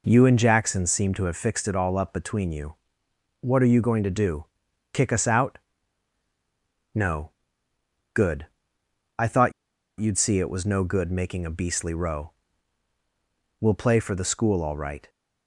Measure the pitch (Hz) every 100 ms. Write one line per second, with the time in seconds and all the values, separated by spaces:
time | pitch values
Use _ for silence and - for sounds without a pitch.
0 | - 117 131 123 117 110 - 95 87 -
1 | 98 92 90 82 113 - - 95 90 95
2 | 95 90 - 107 90 76 73 - _ _
3 | _ _ _ _ 127 131 127 120 117 113
4 | 101 92 101 76 - _ _ _ _ -
5 | 127 113 - 117 135 - _ _ _ _
6 | _ _ _ _ _ _ _ _ _ -
7 | 95 78 80 _ _ _ _ _ _ _
8 | _ - 95 73 - _ _ _ _ _
9 | _ - 117 135 123 - _ _ _ -
10 | 107 95 - 95 82 92 98 98 90 98
11 | 87 92 92 92 85 80 87 - 85 82
12 | 85 76 76 _ _ _ _ _ _ _
13 | _ _ _ _ _ _ 110 95 123 117
14 | - 92 90 - 113 95 78 73 71 73
15 | - _ _ _